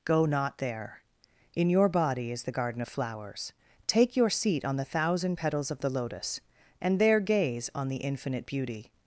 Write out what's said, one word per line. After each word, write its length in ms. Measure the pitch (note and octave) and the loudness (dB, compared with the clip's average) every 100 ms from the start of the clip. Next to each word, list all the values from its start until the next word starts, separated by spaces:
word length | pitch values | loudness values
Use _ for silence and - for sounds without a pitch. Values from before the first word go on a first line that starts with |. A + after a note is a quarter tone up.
go 200 | - D#3+ | 2 2
not 320 | D#3+ C#3+ C#3 - | 4 2 -2 -4
there; 440 | C3 A2 G#2 - _ _ _ _ _ | -6 -4 -10 -14 _ _ _ _ _
In 140 | - F3 | 0 4
your 200 | F3+ G3 | 6 4
body 420 | E3+ D#3 B2 A#2+ | 4 2 0 -4
is 120 | A#2+ | -6
the 80 | - | -4
garden 300 | B2 B2 A#2 | -2 -2 -4
of 80 | A#2+ | -6
flowers. 640 | - A#2+ A2 G#2 - - _ _ _ - | -4 -4 -6 -12 -12 -14 _ _ _ 0
Take 280 | A3 A#3+ B3+ | 4 4 4
your 140 | A3+ | 2
seat 340 | - A3 D#3 | 2 0 0
on 120 | C#3 C#3 | 0 -2
the 100 | C3+ | -2
thousand 500 | D#3+ D#3+ F3+ F3+ F3 | -2 0 0 -2 -2
petals 360 | D#3+ D3 C#3 | -2 -2 -4
of 80 | C3+ | -4
the 100 | C#3 | -2
lotus, 500 | C3 A#2+ F#2+ - - _ _ _ _ | -2 -4 -6 -8 -10 _ _ _ _
and 200 | F#3 F#3 | 0 4
there 200 | A3 G#3+ | 6 4
gaze 500 | G3 G#3+ D3+ A#2+ - | 2 2 2 -2 -6
on 140 | - C3+ | -4 -4
the 100 | C3+ | -4
Infinite 480 | C#3 C#3 C#3 B2+ - | -4 -4 -4 -6 -4
Beauty. 460 | C#3 B2+ A2 - _ | -4 -4 -8 -14 _